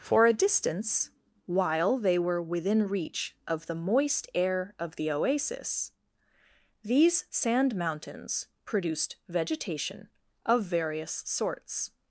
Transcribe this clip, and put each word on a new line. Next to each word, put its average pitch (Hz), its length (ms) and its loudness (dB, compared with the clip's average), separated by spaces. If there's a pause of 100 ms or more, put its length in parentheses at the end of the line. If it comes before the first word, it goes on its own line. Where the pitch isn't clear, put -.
For 220 240 6
a 233 80 6
distance, - 760 0 (340)
while 175 540 2
they 190 180 4
were 175 240 2
within 175 460 2
reach - 500 -4 (100)
of 160 200 -4
the 165 80 -4
moist 220 580 0
air 185 460 0
of 165 160 -6
the 156 160 -2
oasis, - 800 -2 (880)
these 285 480 4
sand 247 460 0
mountains 156 720 -4 (180)
produced 170 520 -2 (120)
vegetation 170 800 -2 (340)
of 233 200 2
various 160 640 -2
sorts. - 640 -4 (180)